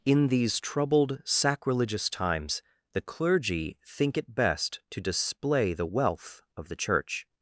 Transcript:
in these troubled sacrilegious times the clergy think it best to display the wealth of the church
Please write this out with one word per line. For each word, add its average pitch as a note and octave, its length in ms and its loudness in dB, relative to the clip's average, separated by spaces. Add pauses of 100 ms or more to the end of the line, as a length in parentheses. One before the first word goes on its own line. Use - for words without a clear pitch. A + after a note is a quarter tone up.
in C#3 220 6
these B2 320 2
troubled C#3+ 640 0
sacrilegious B2 840 0
times D#2+ 520 -2 (320)
the - 80 -2
clergy A2+ 840 -2
think C#3+ 320 -2
it C3+ 180 -6
best - 460 0 (100)
to - 100 -8
display G#2 720 -2
the E2+ 140 -2
wealth F#2+ 580 -2 (140)
of D#2+ 120 -12
the F2 80 -8
church - 520 -2 (140)